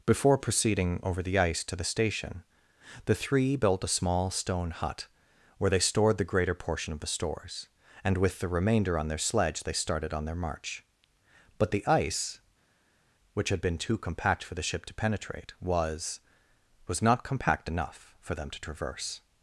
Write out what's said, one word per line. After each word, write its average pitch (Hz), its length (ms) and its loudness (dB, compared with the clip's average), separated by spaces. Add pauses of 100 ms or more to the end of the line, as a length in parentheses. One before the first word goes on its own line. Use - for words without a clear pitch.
Before 139 320 6
proceeding 95 640 2
over 92 180 -2
the 92 160 0
ice 87 260 4
to - 120 -6
the 90 80 -6
station - 600 -2 (600)
the 107 100 4
three 135 400 2
built 98 300 2
a - 140 -2
small 90 340 2
stone 87 400 -2
hut, - 340 -6 (520)
where 98 120 2
they 95 80 4
stored 107 400 4
the 98 60 0
greater 90 320 0
portion - 360 -4
of 76 60 -6
the 76 80 -10
stores, - 640 -6 (340)
and 95 160 2
with 92 220 2
the 95 80 -2
remainder 92 500 2
on 78 80 0
their 78 120 -2
sledge 85 440 0
they 78 120 -4
started 80 380 -2
on 76 120 -2
their 80 100 -4
march. - 500 -6 (760)
But - 120 2
the 104 160 0
ice, - 540 0 (920)
which 104 140 -2
had 92 120 0
been 85 180 0
too 113 200 0
compact - 460 0
for - 100 -10
the 85 80 -6
ship - 240 -6
to - 80 -14
penetrate, - 680 -4
was 82 580 -2 (680)
was 90 140 -4
not 117 240 4
compact - 460 -2
enough - 520 -6
for - 140 -6
them 73 160 -8
to - 100 -12
traverse. - 600 -8 (220)